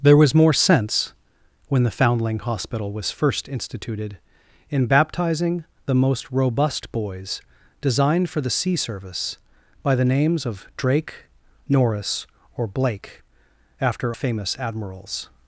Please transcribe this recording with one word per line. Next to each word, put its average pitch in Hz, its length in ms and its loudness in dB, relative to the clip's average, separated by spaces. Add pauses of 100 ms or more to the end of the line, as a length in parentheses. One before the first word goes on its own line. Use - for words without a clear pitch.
There 147 140 10
was 147 160 6
more 160 200 6
sense, - 600 2 (540)
when 131 160 2
the 117 80 2
Foundling 117 480 0
Hospital 107 520 -4
was 104 200 -6
first - 360 -2
instituted, 107 680 -8 (540)
in 135 160 2
baptizing 165 760 0 (220)
the 139 80 0
most 131 380 0
robust 131 600 -2
boys, 95 520 -8 (380)
designed 143 460 2
for 156 140 -4
the 127 80 -2
sea 185 260 -2
service, 95 600 -8 (460)
by 139 100 2
the 127 120 2
names 143 420 2
of 104 180 -8 (100)
Drake, - 520 -2 (420)
Norris, 117 560 0 (320)
or 123 80 -2
Blake, 110 560 -4 (580)
after 120 360 -2
famous 113 460 -4
admirals. 107 720 -8 (180)